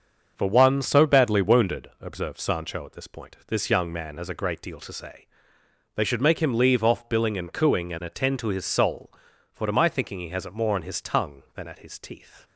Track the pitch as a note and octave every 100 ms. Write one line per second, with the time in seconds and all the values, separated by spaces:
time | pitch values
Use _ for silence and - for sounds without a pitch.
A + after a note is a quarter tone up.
0 | _ _ _ - G2 A2+ C3 C#3 C3 C#3+
1 | D3+ C#3 A#2 G#2 F#2 B2 G2 C#2+ - _
2 | F2+ - E2 - - E2+ D#2+ F2 C#2+ -
3 | - - C2+ - _ A2 - G2 F2 E2
4 | D#2 D2+ F2 E2+ F#2 E2+ F#2+ E2 - -
5 | D#2 - _ _ _ _ _ _ _ -
6 | G#2+ A2+ C#3+ D#3+ D3+ A#2 C3 B2 A2 A#2
7 | _ A2+ A2+ G2+ F2 - D#3 G2 F2 E2+
8 | E2+ - C3+ C3+ A2+ F#2+ - - G2+ C#2+
9 | - _ _ _ _ _ G#2 A2 E3 -
10 | A#2+ F#2 E2+ F2+ F2+ G#2 A2 G2+ E2 -
11 | - C3+ E2 C#2 _ - E2 E2 G2 -
12 | - F2+ - - _